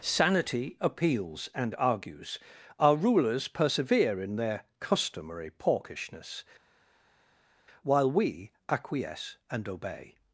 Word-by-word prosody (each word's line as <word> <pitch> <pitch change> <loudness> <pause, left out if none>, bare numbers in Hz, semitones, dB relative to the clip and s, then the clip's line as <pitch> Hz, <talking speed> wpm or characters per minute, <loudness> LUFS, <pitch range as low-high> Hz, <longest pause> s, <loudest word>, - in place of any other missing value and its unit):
Sanity 155 -8 +2
appeals 105 - 0
and 120 -4 -3
argues; 115 -3 -2 0.4
our 150 0 +8
rulers 150 - +3
persevere 150 - +2
in 100 +2 -5
their 110 -2 -3
customary 80 0 -2
porkishness, - - -3 1.4
while 140 -1 +4
we 205 +9 0 0.2
acquiesce 410 -1 -4
and - - -4
obey. - - -9
130 Hz, 95 wpm, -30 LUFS, 105-160 Hz, 1.4 s, our